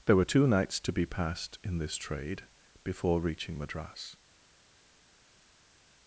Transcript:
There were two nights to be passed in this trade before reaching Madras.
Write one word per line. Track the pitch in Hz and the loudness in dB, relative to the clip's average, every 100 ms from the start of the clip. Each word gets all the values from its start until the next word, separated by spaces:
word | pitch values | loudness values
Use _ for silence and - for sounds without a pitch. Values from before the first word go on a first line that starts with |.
There | - | 6
were | 95 | 6
two | 90 135 139 | 6 4 6
nights | 98 - - | 4 2 -4
to | - | -4
be | 90 | -2
passed | 87 - 82 82 - - | -2 -2 -4 -4 -12 -10
in | 101 85 | -6 -4
this | 76 - | -4 -8
trade | - 71 71 95 - _ _ - | -8 -8 -6 -10 -12 _ _ -12
before | - 90 90 85 | -10 -2 0 2
reaching | 85 80 - 76 | 0 -4 -8 -8
Madras. | 73 80 78 - - - _ _ _ _ _ _ _ _ _ _ _ _ _ _ _ _ _ _ | -8 -10 -12 -14 -16 -18 _ _ _ _ _ _ _ _ _ _ _ _ _ _ _ _ _ _